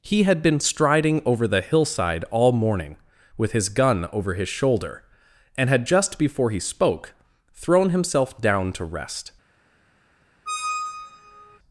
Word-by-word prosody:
He 210 0 +2
had 190 -5 +3
been 155 -3 +3
striding 155 0 +3
over 120 -2 +1
the 95 - +1
hillside 145 - 0
all 120 +2 +3
morning 105 -11 -2 0.4
with 110 -1 -2
his 110 -4 +1
gun 120 -5 +2
over 100 -1 -5
his 95 -1 -4
shoulder, 125 -4 -2 0.5
and 130 -1 +1
had 125 -3 +2
just 195 +6 +2
before 145 -5 0
he 100 -4 -4
spoke - - -2 0.4
thrown 185 +3 +3
himself 175 -8 -1
down 100 -4 0
to - - -9
rest. 85 +1 -9
125 Hz, 135 wpm, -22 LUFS, 100-155 Hz, 0.5 s, had